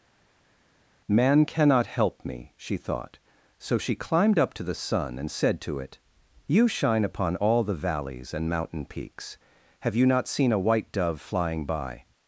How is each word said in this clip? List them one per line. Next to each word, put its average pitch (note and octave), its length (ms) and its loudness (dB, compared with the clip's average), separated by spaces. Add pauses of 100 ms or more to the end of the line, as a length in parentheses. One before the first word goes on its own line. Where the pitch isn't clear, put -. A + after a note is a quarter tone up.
(1040)
'Man C3 380 6
cannot C#3+ 460 4
help - 360 0
me,' B1 320 -10
she - 220 -6
thought. - 400 -6 (400)
So - 200 -2
she G#2+ 180 -2
climbed F3+ 440 2
up C3+ 160 0
to - 80 -10
the F2 120 -4
Sun C#2+ 440 -4
and D2+ 120 -4
said G#2 320 0
to D2+ 160 -4
it, C2 200 -10 (480)
'You A3 220 4
shine A2+ 360 2
upon F2+ 320 -2
all A2+ 280 2
the G2 120 -2
valleys C#2+ 600 -4
and D#2+ 140 -2
mountain E2 360 -4
peaks, - 540 -12 (420)
have G#2+ 140 -2
you B2+ 120 4
not B2+ 200 2
seen C3 240 2
a G#2 80 2
White A2 320 0
Dove E2+ 300 0
flying E2 460 -2
by?' C2 380 -6 (220)